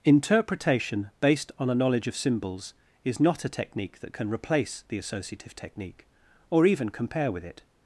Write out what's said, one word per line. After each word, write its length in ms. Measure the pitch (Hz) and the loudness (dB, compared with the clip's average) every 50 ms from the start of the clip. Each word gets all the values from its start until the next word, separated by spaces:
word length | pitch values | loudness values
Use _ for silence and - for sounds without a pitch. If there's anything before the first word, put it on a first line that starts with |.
| _ | _
Interpretation 1080 | 156 143 147 143 - 208 226 220 - 190 170 - 160 135 117 - - 113 104 101 104 _ _ | 8 8 8 6 4 2 2 2 0 -6 -2 0 0 0 0 0 -2 -4 -4 -6 -6 _ _
based 320 | - 143 151 143 - - - - | 4 4 4 2 0 -12 -6 -4
on 100 | 135 127 | -2 0
a 60 | 127 | 2
knowledge 320 | 123 131 131 127 120 - | 2 4 4 2 2 0
of 80 | 120 - | -4 -6
symbols 580 | - - 139 120 107 98 95 92 92 - - _ _ _ _ _ _ _ | -2 0 0 0 0 -2 -6 -8 -8 -12 -16 _ _ _ _ _ _ _
is 160 | 131 117 - | -6 0 2
not 260 | 143 170 165 - - | 2 2 2 0 -6
a 40 | 160 | -6
technique 500 | - - 107 - - - 98 87 - - | -4 -6 -6 -6 -6 -6 -6 -6 -10 -14
that 140 | - - - | -16 -14 -8
can 180 | - 113 104 | -6 -4 -4
replace 520 | 110 110 - - 165 151 113 - - - _ | -4 -6 -2 -2 0 0 0 -2 -8 -16 _
the 100 | _ 113 | _ -8
associative 580 | 98 - - - 101 90 - - 90 - - - | -8 -6 -6 -8 -8 -8 -10 -14 -14 -16 -18 -16
technique, 520 | - - 85 _ - 98 87 - - _ _ _ _ _ _ _ _ _ _ | -14 -16 -14 _ -10 -12 -12 -12 -18 _ _ _ _ _ _ _ _ _ _
or 160 | - 165 165 | 2 4 6
even 240 | 196 196 143 123 104 | 4 4 2 -2 -6
compare 420 | - - 120 117 - 160 147 127 | -4 -6 -6 -6 -4 -4 -4 -2
with 140 | 92 87 85 | -4 -6 -10
it. 160 | 85 - - _ _ _ _ _ | -12 -18 -18 _ _ _ _ _